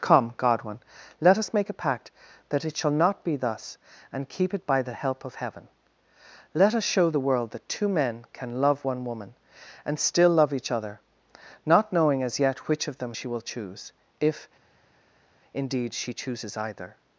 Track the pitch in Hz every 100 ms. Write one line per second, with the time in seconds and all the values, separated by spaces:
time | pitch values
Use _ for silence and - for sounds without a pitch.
0 | - 156 117 117 127 117 110 107 _ -
1 | - - 165 196 214 208 202 196 160 120
2 | - _ - - _ 143 156 - 156 147
3 | 175 196 175 143 120 110 - - - -
4 | - 135 139 - 185 190 - 135 127 120
5 | 139 131 131 - 120 - - _ _ _
6 | _ _ - - _ 156 202 226 - -
7 | 170 151 135 127 117 117 - - 202 185
8 | 131 113 120 - 120 120 139 139 135 127
9 | 123 113 107 - _ - - - - 151
10 | - - 175 165 147 139 - 120 107 104
11 | _ _ _ - - - - 175 220 180
12 | 156 135 127 - 135 131 - 151 - 127
13 | 120 117 123 120 - 123 98 101 - _
14 | _ _ 151 151 - _ _ _ _ _
15 | _ _ _ _ _ - 135 127 120 -
16 | - 117 - 120 107 110 110 104 95 -
17 | _